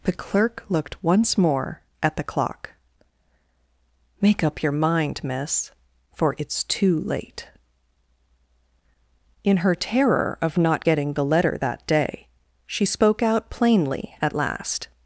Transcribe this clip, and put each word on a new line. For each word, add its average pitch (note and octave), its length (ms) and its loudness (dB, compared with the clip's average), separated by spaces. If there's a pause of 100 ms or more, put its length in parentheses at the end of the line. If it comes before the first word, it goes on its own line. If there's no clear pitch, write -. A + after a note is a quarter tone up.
The F#3+ 80 0
clerk - 560 -2
looked - 360 -4
once F#3+ 340 2
more D3 440 0 (200)
at D#3 140 -2
the D3 80 -4
clock. - 480 -4 (1500)
"Make G3+ 240 4
up - 200 -2
your D3 80 0
mind, D#3 520 0
Miss, C3+ 480 -4 (420)
for D3+ 240 0
it's - 260 -6
too F3+ 380 0
late." - 460 -8 (2000)
In G3 140 4
her F3+ 180 2
terror A#3 680 0
of E3 160 -2
not E3 280 2
getting D3 300 0
the C#3+ 120 -2
letter D#3+ 360 2
that B2 260 -6
day, - 400 -2 (400)
she - 180 -2
spoke G#3+ 400 2
out A3 260 -2
plainly G3 720 0
at D3+ 120 -2
last. - 540 -6 (180)